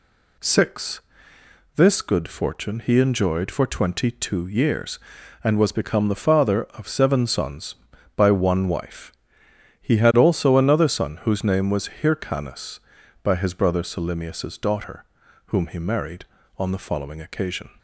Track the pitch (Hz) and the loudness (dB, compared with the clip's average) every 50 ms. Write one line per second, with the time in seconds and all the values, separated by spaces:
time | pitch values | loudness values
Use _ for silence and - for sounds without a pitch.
0 | _ _ _ _ _ _ _ _ - - - - 185 - - - - - - - | _ _ _ _ _ _ _ _ -6 0 2 2 2 2 -2 -12 -12 -12 -12 -14
1 | _ _ _ _ - - - - _ - - _ _ _ _ - 165 208 - - | _ _ _ _ -20 -20 -20 -20 _ -20 -20 _ _ _ _ 4 4 4 4 0
2 | - - 104 87 82 - - - - 71 76 - - - 101 113 - - 120 123 | -2 -2 -2 -2 -2 -6 -8 -6 -6 -6 -4 -6 -8 -8 -8 -6 0 2 2 4
3 | 131 135 123 - 104 87 80 82 95 - - - 135 - - - 104 90 87 - | 4 2 0 0 0 0 0 -2 -4 -4 -2 -2 -2 -2 0 -2 -2 -2 0 -2
4 | - 123 - _ - - 104 90 87 92 101 110 143 156 101 55 - - - - | -4 -4 -4 _ -6 -4 -4 -4 -4 -2 -2 -2 0 0 -2 -4 -6 -10 -12 -14
5 | - - - - - - - _ - 110 107 104 107 101 - 110 107 - - 107 | -16 -20 -20 -20 -20 -20 -20 _ -2 0 2 4 2 2 2 -4 -4 0 0 0
6 | 104 104 101 - - 156 156 156 135 110 98 110 - _ - - 104 - - - | 0 0 -2 0 2 4 4 4 4 4 2 0 -2 _ -14 -16 -14 -8 0 0
7 | 135 135 139 127 120 117 - - 76 69 71 76 - - - _ _ _ - - | 2 2 4 0 0 0 -2 -4 -4 -4 -8 -12 -14 -16 -18 _ _ _ -20 -20
8 | _ _ _ - 104 101 101 95 92 92 92 95 95 92 85 - - - - - | _ _ _ 4 4 6 6 4 4 2 2 2 0 0 -2 -4 -6 -10 -18 -20
9 | - - _ _ _ _ _ _ _ _ _ _ _ _ _ _ _ - 120 104 | -20 -20 _ _ _ _ _ _ _ _ _ _ _ _ _ _ _ 0 2 6
10 | 113 117 117 117 131 170 165 - - 139 131 135 131 139 147 156 170 139 - - | 6 6 6 8 6 6 4 2 2 4 4 6 6 4 4 4 2 0 0 -2
11 | 90 73 76 - - 110 107 101 - 104 95 95 95 98 101 101 - - - - | -4 -6 -6 -4 -2 0 0 0 2 0 0 2 0 0 0 -2 -4 -6 -10 -2
12 | - 151 156 - - - - 71 73 67 - - - - - - _ _ _ _ | -2 -2 -2 -2 -4 -6 -6 -6 -6 -10 -14 -14 -16 -16 -16 -18 _ _ _ _
13 | _ _ _ _ _ 104 92 87 98 92 90 - 101 90 85 87 85 - - - | _ _ _ _ _ -2 0 0 0 -4 0 0 0 2 2 0 -4 -4 -6 -6
14 | 85 87 87 82 82 82 80 - - - - - - 104 107 104 - - - - | -4 -4 -4 -4 -6 -8 -8 -10 -10 -10 -10 -4 -2 -2 -2 -2 -6 -12 -16 -18
15 | _ _ _ _ _ _ _ _ _ _ - 98 85 - - 85 82 92 117 107 | _ _ _ _ _ _ _ _ _ _ -2 -2 -2 -2 -6 -6 -4 -2 -4 -4
16 | 71 76 85 92 - _ _ _ _ _ _ - 95 92 95 95 - - 87 73 | -4 -6 -10 -14 -16 _ _ _ _ _ _ -6 -4 -4 -4 -6 -6 -6 -6 -6
17 | 69 71 76 78 80 - - - 101 92 90 - - - _ _ | -4 -8 -10 -14 -14 -12 -6 -6 -6 -6 -6 -8 -12 -16 _ _